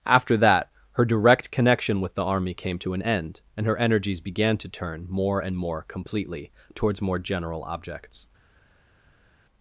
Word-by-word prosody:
After 125 -1 +5
that, 110 0 +6 0.2
her 120 - +4
direct 115 +2 +5
connection 120 -5 +3
with 95 - -6
the - - -1
Army 95 -2 -2
came 90 -1 -5
to 95 0 -5
an 95 +1 -4
end, 100 -8 -2 0.2
and 110 - -3
her 110 -1 +2
energies 105 -6 +1
began 110 +4 +1
to 95 -2 -10
turn 85 -2 -8
more 95 +1 0
and 95 0 -5
more 85 -2 -5
completely 95 +3 -7 0.2
towards 105 -2 -1
more 95 -2 -1
general 85 -4 -5
objects. - - -11
95 Hz, 160 wpm, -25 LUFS, 90-110 Hz, 0.2 s, that